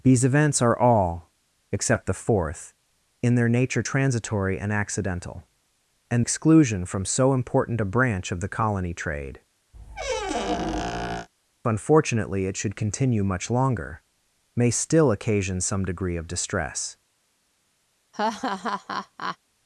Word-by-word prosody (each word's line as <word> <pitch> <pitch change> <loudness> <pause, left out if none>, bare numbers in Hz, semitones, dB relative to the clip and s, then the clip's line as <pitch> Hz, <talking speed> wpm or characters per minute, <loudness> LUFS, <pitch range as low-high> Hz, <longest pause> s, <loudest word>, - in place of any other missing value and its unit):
These 130 0 +6
events 145 0 +4
are 115 -1 +4
all, 95 -9 +3 0.4
except - - 0
the - - 0
fourth, - - -2 0.5
in 120 0 +3
their 120 -1 +3
nature 120 0 +2
transitory 110 -8 0
and 100 +2 -5
accidental; 100 -3 -4 0.7
and 120 0 +2
exclusion 120 - +5
from 95 +1 -5
so 130 +7 +3
important 125 -3 0
a - - -1
branch 105 -3 0
of 90 - -4
the 100 - -4
colony 95 -6 -2
trade, 70 -8 -7 2.2
unfortunately 110 -5 +2
it 95 - -5
should 110 -3 -3
continue 110 +2 0
much 95 +1 -3
longer, 125 -1 -1 0.5
may 120 0 +4
still 145 +5 +4
occasion 100 -3 -1
some 95 +1 0
degree 90 -1 -4
of 85 -1 -8
distress. 90 +1 -3
110 Hz, 115 wpm, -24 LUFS, 95-125 Hz, 2.2 s, These